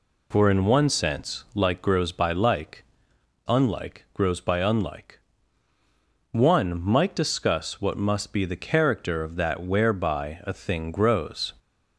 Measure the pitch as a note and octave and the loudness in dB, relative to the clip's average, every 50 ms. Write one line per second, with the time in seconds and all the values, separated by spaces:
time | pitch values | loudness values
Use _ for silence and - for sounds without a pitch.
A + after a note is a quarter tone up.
0 | _ _ _ _ _ _ - G#2 G#2 G2+ G2 F#2+ F#2+ G2+ B2 C#3+ D3 C#3+ - - | _ _ _ _ _ _ 2 4 6 6 6 4 4 4 4 4 4 2 0 0
1 | - D#2 C#2+ C#2 - - - - - _ - G#2 F#2+ F#2 F2+ - - G2 F#2+ F#2 | -2 -2 -2 -4 -8 -10 -12 -12 -14 _ -2 0 0 0 0 0 0 2 2 2
2 | F2+ E2+ - - F2 E2+ E2+ F2+ G#2 A#2+ G#2 D2+ D#2 - - - _ _ _ _ | 2 -2 -2 -2 -2 0 2 2 2 2 0 0 -4 -12 -18 -20 _ _ _ _
3 | _ _ _ _ _ _ _ _ _ - A#2 C3 C#3 A2+ E2+ - - D#2+ - - | _ _ _ _ _ _ _ _ _ 0 2 2 2 0 0 -4 -8 -12 -14 -18
4 | - _ _ - G2+ F#2 F2 - _ F#2 F2+ F2+ F2+ G#2 A2+ A2+ F#2 - - - | -20 _ _ -2 0 0 0 -2 _ -2 0 0 2 2 2 0 -2 -4 -6 -12
5 | _ - - _ _ _ _ _ _ _ _ _ _ _ _ _ _ _ _ _ | _ -20 -20 _ _ _ _ _ _ _ _ _ _ _ _ _ _ _ _ _
6 | _ _ _ _ _ _ - A2+ A#2+ D#3 F3+ D#3 G#2 F2 F2 E2+ F2 G2 A2 C3+ | _ _ _ _ _ _ 0 4 4 4 4 4 2 0 -2 -2 0 2 2 2
7 | F3 G3 - - D#3 - - - - G#2 F2 D#2 - - - - G2 G2 - - | 2 2 -2 -4 -4 -4 -4 -2 0 0 0 0 -4 -8 -10 -4 -4 -4 -2 -2
8 | G2+ G#2 G#2 G2+ - - - G#2 F#2+ F2 F2+ - - - - D#3+ D#3+ C#3+ A2+ - | -2 -2 -2 -2 -6 -4 -4 -2 -2 -2 -4 -8 -6 -2 0 2 2 0 -2 -2
9 | - - E2+ D#2+ D#2+ D#2+ E2 F2 E2+ E2 D2+ - F2 F2+ F#2+ G#2 A2+ A2+ G#2 F2+ | -4 -4 -4 -4 -4 -6 -4 -4 -2 -2 -2 -4 -4 -2 0 2 2 2 0 0
10 | F2 D#2+ D2+ C#2+ D2 D2+ D#2 - - - F#2 - - - F#2 E2 D#2+ E2 D#2+ G2 | -2 -2 -2 -2 -6 -8 -10 -10 -10 -10 -10 -8 -4 -4 -4 -4 -4 -6 -2 0
11 | G#2 A#2 A2+ F2+ D2+ - - - - - - - _ _ _ _ _ _ _ | 2 2 2 0 -2 -6 -8 -10 -10 -10 -10 -18 _ _ _ _ _ _ _